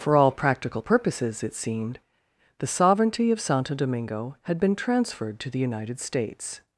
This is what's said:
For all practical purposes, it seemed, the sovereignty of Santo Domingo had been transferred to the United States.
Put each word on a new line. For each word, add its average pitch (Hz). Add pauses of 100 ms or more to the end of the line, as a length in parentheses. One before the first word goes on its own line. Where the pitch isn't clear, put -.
For 151
all 139
practical 131
purposes, 123
it 110
seemed, 113 (600)
the -
sovereignty 220
of 220
Santo 135
Domingo 123
had 170
been 196
transferred 202
to -
the 127
United 120
States. - (180)